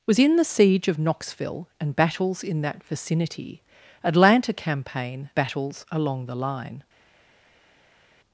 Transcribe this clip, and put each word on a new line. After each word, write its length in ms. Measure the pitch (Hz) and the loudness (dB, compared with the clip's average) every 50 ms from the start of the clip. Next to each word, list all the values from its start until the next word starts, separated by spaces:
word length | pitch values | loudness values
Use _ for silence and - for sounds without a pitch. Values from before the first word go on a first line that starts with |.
| _ | _
Was 120 | - 208 214 | 2 4 6
in 180 | 269 294 320 | 6 6 6
the 80 | 339 320 | 4 2
siege 440 | - - - 208 196 190 190 - - | 2 4 4 6 6 6 4 2 -2
of 100 | 165 156 | -2 0
Knoxville 680 | 156 165 156 _ - - - - - - - - 175 _ _ _ | -2 -2 -2 _ -8 -16 -10 -10 -8 -8 -8 -10 -12 _ _ _
and 160 | 165 147 135 | -6 -4 0
battles 480 | - 160 170 - - 185 185 185 - | 0 0 0 0 -2 -4 -4 -4 -6
in 200 | - - 165 156 | -6 -4 -4 -4
that 200 | 147 147 - - | -4 -4 -6 -8
vicinity, 800 | - - 151 - - - 165 165 170 156 - - 131 - - - _ _ _ - - - - _ | -10 -10 -10 -10 -4 -2 -2 -2 -2 -4 -6 -10 -12 -14 -14 -18 _ _ _ -20 -20 -20 -20 _
Atlanta 500 | - 175 156 175 185 196 226 254 240 - | -4 2 6 8 8 8 8 6 2 -2
campaign 800 | 202 - - 165 147 139 127 - - 135 123 123 127 135 139 139 _ | -6 -4 -4 -4 -4 -4 -6 -6 -6 -6 -6 -6 -8 -10 -12 -4 _
battles 520 | 156 135 127 - 143 139 139 143 - - _ | -2 -2 -2 -2 -4 -6 -6 -8 -12 -14 _
along 360 | 170 156 151 143 135 131 123 | -4 -4 -2 -2 -4 -6 -8
the 100 | 120 123 | -8 -8
line. 480 | 123 131 135 139 127 117 - - 135 - _ _ _ _ _ _ _ _ _ _ _ _ _ _ _ _ _ _ _ _ _ _ _ _ _ _ _ _ _ | -6 -6 -6 -6 -8 -10 -12 -14 -16 -18 _ _ _ _ _ _ _ _ _ _ _ _ _ _ _ _ _ _ _ _ _ _ _ _ _ _ _ _ _